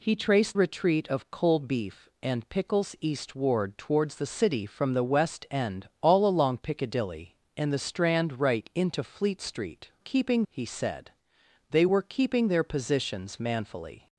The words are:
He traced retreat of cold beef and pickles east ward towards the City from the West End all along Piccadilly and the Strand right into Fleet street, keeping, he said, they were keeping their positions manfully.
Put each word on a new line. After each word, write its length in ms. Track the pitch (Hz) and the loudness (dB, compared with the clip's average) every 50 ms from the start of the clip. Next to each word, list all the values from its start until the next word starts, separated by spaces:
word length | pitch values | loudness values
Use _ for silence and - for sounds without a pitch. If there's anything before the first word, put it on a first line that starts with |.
He 140 | - 220 220 | 0 0 -2
traced 420 | 208 - - 202 202 220 - - | 0 2 4 4 4 4 2 2
retreat 520 | 202 185 - - - - 180 156 156 - - | 2 2 2 0 0 2 2 2 2 2 0
of 200 | 135 131 - _ | -4 -4 -4 _
cold 380 | - - 180 170 160 156 139 | -4 2 4 4 4 4 2
beef 420 | 120 135 120 107 92 - - - _ _ _ | -2 -2 -2 -2 -4 -10 -14 -20 _ _ _
and 300 | - 131 127 120 - _ | -4 -2 -2 -4 -4 _
pickles 460 | - 196 185 - 214 202 202 - - _ | -4 -4 -2 0 0 0 0 -2 -8 _
east 340 | - 156 147 - - - - | -4 -4 -4 -4 -8 -12 -6
ward 420 | 135 135 135 123 110 101 98 98 | -2 0 2 2 2 0 -2 -6
towards 380 | - - - 151 151 156 147 - | -14 -4 0 0 2 2 0 -4
the 100 | - 147 | -8 -8
City 400 | - - - 226 202 147 113 98 | -8 -2 0 0 2 2 -2 -4
from 280 | - - - 143 135 127 | -8 -4 -2 -2 0 2
the 100 | 127 123 | 0 0
West 420 | 127 139 143 160 165 - - - _ | 2 2 2 2 0 -2 -14 -12 _
End 360 | - 139 127 110 95 95 - - _ _ | -4 -4 -2 -2 -4 -8 -12 -14 _ _
all 240 | - 160 180 196 208 | 4 6 6 6 4
along 320 | 208 185 165 143 131 127 | 4 4 4 2 2 0
Piccadilly 800 | 117 - - 147 - 143 117 117 123 107 92 82 78 85 - _ _ _ _ _ | -4 -6 -8 -4 -4 -4 -4 -2 -4 -4 -4 -6 -12 -14 -16 _ _ _ _ _
and 160 | - 151 147 | -4 -2 -2
the 60 | 143 | -2
Strand 600 | 131 - - - - 170 165 165 165 165 165 131 120 | -2 -4 -6 -2 0 2 2 2 2 0 -2 -2 0
right 280 | 143 135 120 113 - - _ | 0 2 2 0 -2 -6 _
into 300 | 170 185 180 - - 127 | -2 -2 0 -2 -4 -8
Fleet 360 | - - - 202 208 190 - | -8 -6 -2 -2 -2 -2 -4
street, 520 | - - _ - 104 85 76 _ - - _ _ | -10 -12 _ -6 -8 -8 -8 _ -20 -20 _ _
keeping, 460 | _ - - 262 254 - 247 233 220 _ | _ -2 0 0 0 2 0 0 0 _
he 160 | _ - 120 | _ -8 -8
said, 460 | - - - 127 107 82 65 - - _ _ _ _ _ _ _ _ _ _ _ _ | -8 -6 -4 -4 -4 -4 -6 -14 -20 _ _ _ _ _ _ _ _ _ _ _ _
they 160 | - 156 170 | 2 4 4
were 180 | 180 196 196 | 4 4 0
keeping 460 | 190 _ - - 262 254 - 247 233 208 | 0 _ -2 0 0 2 2 2 2 4
their 160 | 180 165 156 | 2 2 0
positions 760 | _ - 143 117 - 147 131 - - - 95 92 101 - - | _ -2 -4 0 0 0 0 0 -4 -6 -8 -8 -10 -8 -6
manfully. 720 | 117 120 117 113 104 - - 90 82 78 57 52 _ _ _ | -4 -2 -2 -2 -4 -6 -10 -12 -10 -12 -14 -16 _ _ _